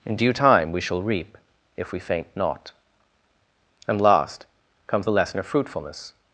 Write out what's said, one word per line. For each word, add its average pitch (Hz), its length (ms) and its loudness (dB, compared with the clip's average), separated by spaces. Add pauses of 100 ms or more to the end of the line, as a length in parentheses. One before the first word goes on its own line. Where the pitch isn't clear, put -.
In 110 100 -4
due 117 180 2
time 113 380 4
we 87 100 -4
shall 90 200 -4
reap, 98 360 -4 (400)
if - 140 -8
we 92 80 -6
faint 85 360 -4
not. 87 360 -4 (1160)
And 104 140 0
last 95 440 4 (420)
comes 101 180 -2
the 110 80 0
Lesson 98 280 0
of 92 60 -8
Fruitfulness. - 680 -6 (200)